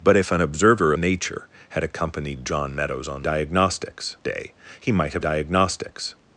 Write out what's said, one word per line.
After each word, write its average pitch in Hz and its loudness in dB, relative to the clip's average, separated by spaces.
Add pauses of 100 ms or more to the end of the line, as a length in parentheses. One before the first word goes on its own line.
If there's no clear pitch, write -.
But 98 8
if 95 2
an 87 2
observer 82 4
nature 87 -2 (220)
had 80 -2
accompanied 73 -6
John 71 -4
Meadows 69 -4
on 69 -8
diagnostics 78 -2
day - -8 (280)
he 131 -2
might 80 0
have 87 -4
diagnostics. 80 -2 (220)